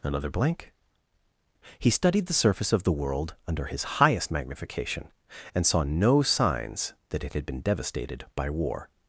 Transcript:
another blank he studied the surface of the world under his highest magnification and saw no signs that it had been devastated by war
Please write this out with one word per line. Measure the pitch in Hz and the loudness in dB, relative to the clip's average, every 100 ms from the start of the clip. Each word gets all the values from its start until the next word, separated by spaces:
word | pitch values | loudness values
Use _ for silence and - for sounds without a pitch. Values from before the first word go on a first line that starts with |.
another | 73 71 73 | -2 -2 -2
blank | 85 143 170 - _ _ _ _ _ _ _ _ _ - - | 0 0 -2 -10 _ _ _ _ _ _ _ _ _ -20 2
he | 123 | 2
studied | - 180 196 | 4 4 2
the | 180 170 | 0 2
surface | 110 95 - | 2 2 0
of | 101 | 2
the | 90 | 2
world | 73 69 67 80 - - | 0 0 -2 -4 -8 -6
under | 82 | -4
his | 69 - - - | -4 -6 -6 4
highest | 151 104 - | 4 4 -2
magnification | 78 65 69 - - 60 - - _ _ - - | -4 -4 -10 -8 -6 -6 -6 -10 _ _ -18 -4
and | 92 | 0
saw | 87 87 | 2 2
no | 71 78 107 143 | 2 2 6 6
signs | 143 - 110 62 55 - - - _ | 4 2 2 0 -4 -8 -8 -10 _
that | - | -4
it | 69 | -2
had | 76 | -4
been | 73 65 | -4 -2
devastated | 98 98 64 - 60 65 - | 0 0 -2 -6 -6 -8 -8
by | - 69 | -4 -2
war | 76 73 - - _ | 0 -2 -2 -8 _